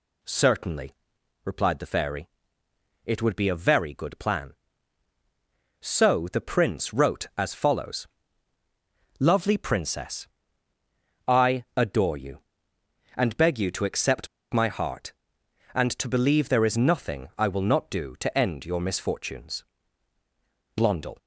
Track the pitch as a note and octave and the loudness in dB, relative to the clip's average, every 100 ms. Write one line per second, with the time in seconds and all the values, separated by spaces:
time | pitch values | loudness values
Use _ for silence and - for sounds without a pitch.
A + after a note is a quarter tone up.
0 | _ _ - - C3+ G#2 F#2 D2+ C2+ _ | _ _ -10 2 2 2 -2 -6 -8 _
1 | _ _ _ _ - - F#2+ D2+ D#2 F2 | _ _ _ _ -10 0 0 0 -4 -2
2 | D2 D2 - _ _ _ _ _ _ _ | -2 -6 -10 _ _ _ _ _ _ _
3 | - A2+ A2+ G2 G2 F2 F#2 C#3+ D#2+ C#2+ | -6 0 0 2 0 0 2 0 0 -8
4 | D2+ - G#2+ F2+ C2+ _ _ _ _ _ | -10 -6 -4 -4 -6 _ _ _ _ _
5 | _ _ _ _ _ _ _ _ - - | _ _ _ _ _ _ _ _ -8 2
6 | A3 G#2 E2+ A#2+ - - D3+ D2+ - A2 | 4 4 0 -4 0 0 2 0 -4 2
7 | C#3+ D#2 - - G2 - D3 A2 - - | 2 0 -8 -4 -6 0 0 0 -4 -12
8 | - _ _ _ _ _ _ _ _ _ | -14 _ _ _ _ _ _ _ _ _
9 | _ _ C#3 F#3+ G3 G#3 - G#2 D#2+ - | _ _ 2 4 2 -2 0 -2 -2 -8
10 | B1+ - - _ _ _ _ _ _ _ | -8 -12 -16 _ _ _ _ _ _ _
11 | _ _ - B2+ B2+ C3 - - A2+ A2+ | _ _ 2 4 4 2 -4 0 2 2
12 | F#2 D2+ C2+ C2+ _ _ _ _ _ _ | 2 0 -8 -14 _ _ _ _ _ _
13 | _ - B2 - E3 A#2+ F#2+ - G2+ - | _ -2 -2 4 2 2 -4 0 -2 0
14 | - B2+ - _ _ A#2+ A2+ - D#2 B1+ | 0 -2 -4 _ _ 0 0 0 -4 -6
15 | - _ _ _ _ _ _ - B2 - | -16 _ _ _ _ _ _ 0 0 -2
16 | B2 B2 C3 D3+ C#3 A#2+ A2 A2+ C3 E3 | -2 2 4 2 2 2 2 2 2 2
17 | - C#2 C2 - G#2+ F#2+ G2 D#3 _ F2+ | -4 -8 -10 -2 -2 0 2 0 _ -6
18 | C#2+ C2 - C#3 A2 D2 E2 F2 F2+ - | -6 -6 -4 0 0 -2 -4 -2 -2 -4
19 | - D#2+ - B1+ A#1 - _ _ _ _ | -4 -4 -6 -12 -12 -14 _ _ _ _
20 | _ _ _ _ _ _ _ - A2 F2 | _ _ _ _ _ _ _ 0 2 0
21 | D2 - | -6 -12